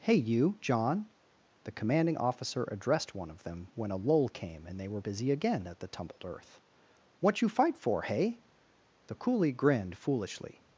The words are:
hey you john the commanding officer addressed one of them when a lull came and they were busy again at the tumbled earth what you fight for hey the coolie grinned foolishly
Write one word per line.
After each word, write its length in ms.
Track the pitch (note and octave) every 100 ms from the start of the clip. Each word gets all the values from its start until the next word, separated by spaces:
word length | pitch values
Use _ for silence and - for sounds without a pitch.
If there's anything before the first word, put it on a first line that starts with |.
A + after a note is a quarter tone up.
hey 120 | -
you 420 | G3+ A2+ A#2 D#3 G#3
john 500 | - A#2 A#2 F#3 G#3+ _ _ _ _ _
the 80 | -
commanding 460 | - A2 D#3 D#3+ -
officer 500 | B2 - - B2+ -
addressed 420 | G2+ A#2+ B2 -
one 160 | G2 E2
of 140 | D#2+
them 260 | - E2+ F#2
when 160 | - G#2+
a 60 | F#2+
lull 320 | A2 D#3+ B2+
came 360 | - F2+ D#2+
and 140 | D#2+ F#2
they 80 | G2
were 120 | G#2
busy 320 | G#2 G2 B2+
again 380 | C#3+ A3+ D#3+ F2+
at 140 | E2+
the 80 | F#2
tumbled 340 | - E2+ -
earth 380 | F2+ - - - _ _ _ _ _ _
what 220 | F#3+ G#3
you 80 | A#3
fight 260 | - D#4+
for 280 | - B2 F#2
hey 360 | E2+ G#2 G#3 A#3 _ _ _ _ _ _ -
the 80 |
coolie 380 | A2+ - B3 D#3+
grinned 440 | B2+ C3+ B2+ F#2 E2+
foolishly 640 | - C3 F#2+ - - - _